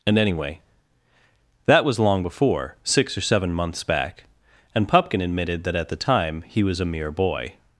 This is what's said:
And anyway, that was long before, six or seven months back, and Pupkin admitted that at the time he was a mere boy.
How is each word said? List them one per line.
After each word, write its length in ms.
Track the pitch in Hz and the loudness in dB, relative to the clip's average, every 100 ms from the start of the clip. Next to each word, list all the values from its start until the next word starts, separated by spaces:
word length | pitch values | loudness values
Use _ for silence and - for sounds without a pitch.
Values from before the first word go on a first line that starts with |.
And 120 | - 107 | 2 2
anyway, 440 | 104 82 71 80 _ _ _ _ _ _ _ _ _ _ - | 2 0 -4 -8 _ _ _ _ _ _ _ _ _ _ 4
that 180 | 156 | 4
was 140 | 139 117 | 4 2
long 260 | 107 98 | 2 2
before, 540 | 87 - 139 78 64 - | -2 0 0 0 -4 -10
six 340 | - - 127 - | 0 0 0 -4
or 40 | |
seven 320 | - 107 90 | 0 0 2
months 300 | 85 85 80 | -2 -4 -4
back, 420 | - 76 67 - _ _ _ _ _ | -2 -2 -2 -10 _ _ _ _ _
and 120 | 113 104 | -2 2
Pupkin 340 | 175 180 101 | 2 2 -2
admitted 440 | 90 87 87 85 | -2 -2 -2 -2
that 100 | 87 | -2
at 140 | 85 80 | -4 -4
the 80 | |
time 500 | 82 - 123 82 80 - | -6 0 0 0 -6 -6
he 160 | 113 | 0
was 180 | 98 87 | 0 0
a 60 | 87 | -2
mere 260 | 80 78 | -4 -6
boy. 420 | 76 95 71 60 - _ | -2 -2 -2 -8 -14 _